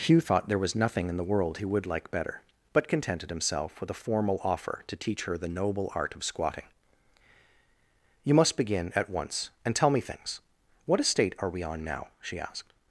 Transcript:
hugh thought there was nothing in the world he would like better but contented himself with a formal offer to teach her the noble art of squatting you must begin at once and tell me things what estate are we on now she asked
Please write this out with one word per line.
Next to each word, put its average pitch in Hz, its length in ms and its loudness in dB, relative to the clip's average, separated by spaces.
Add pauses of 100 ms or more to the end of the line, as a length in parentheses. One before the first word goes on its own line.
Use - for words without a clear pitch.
hugh 165 200 8
thought - 280 2
there 104 80 2
was 95 160 0
nothing 92 360 0
in 87 80 -2
the 90 60 -2
world 87 360 0
he 104 60 -4
would 98 200 0
like 82 240 -4
better - 320 -4 (320)
but 151 140 4
contented 87 420 -2
himself 82 500 -4
with 92 100 -8
a 98 100 -8
formal 107 440 0
offer - 440 -2
to - 80 -6
teach - 300 -4
her 87 120 -2
the 85 120 -4
noble 98 440 -2
art 76 220 -2
of 82 80 -10
squatting - 400 -4 (1600)
you 143 100 4
must 160 240 6
begin 98 380 0
at 101 160 0
once - 400 -6 (120)
and 117 120 -2
tell 147 160 4
me 135 100 2
things - 400 -12 (460)
what 185 120 2
estate 123 380 2
are 95 140 -2
we 90 100 -6
on 80 220 -6
now 71 240 -6 (120)
she - 200 -8
asked - 340 -12 (160)